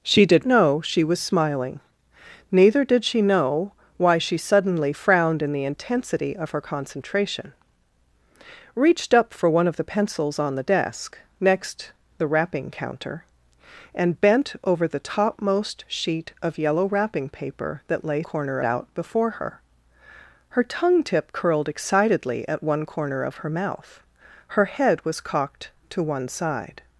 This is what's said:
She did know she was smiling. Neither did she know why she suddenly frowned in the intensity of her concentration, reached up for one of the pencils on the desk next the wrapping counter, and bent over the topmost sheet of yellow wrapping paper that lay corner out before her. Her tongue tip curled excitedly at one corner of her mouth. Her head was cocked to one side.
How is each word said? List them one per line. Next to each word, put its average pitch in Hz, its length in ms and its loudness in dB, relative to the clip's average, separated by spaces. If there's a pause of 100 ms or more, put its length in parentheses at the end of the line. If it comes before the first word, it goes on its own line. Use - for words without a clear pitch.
She - 220 6
did 170 200 4
know 175 360 4
she - 220 -2
was 160 160 -2
smiling. 147 600 -2 (720)
Neither 208 320 6
did 240 220 2
she 233 160 0
know 180 520 0 (240)
why 175 200 4
she 165 200 -2
suddenly 175 560 2
frowned 165 500 2
in 143 80 -2
the 139 140 -4
intensity 151 720 -4
of 170 160 -8
her 151 100 -4
concentration, - 920 -6 (1200)
reached 320 400 2
up 240 200 4
for - 160 2
one 170 180 4
of 165 80 0
the 165 80 -4
pencils 160 560 -2
on 143 160 -2
the 131 80 -4
desk - 560 -2 (200)
next 190 520 0 (260)
the 165 100 -2
wrapping 156 440 -2
counter, - 540 -10 (680)
and 175 280 0
bent 220 420 4
over 170 240 2
the 143 120 -6
topmost 208 880 -2
sheet - 540 -6
of 165 160 -4
yellow 156 300 0
wrapping 190 420 -2
paper 147 580 -10
that - 180 -4
lay 151 180 -2
corner 139 440 -6
out 120 300 -2
before 226 360 -2
her. - 300 -10 (880)
Her 247 160 0
tongue 349 400 2
tip - 260 -2
curled 151 380 -2
excitedly 165 800 0
at 156 140 -6
one 151 220 -2
corner 139 380 -6
of 131 140 -6
her 160 120 -10
mouth. - 540 -8 (460)
Her - 160 2
head 208 400 0
was 160 160 -4
cocked - 500 -4 (200)
to 180 120 -4
one 139 240 -4
side. 135 560 -6 (160)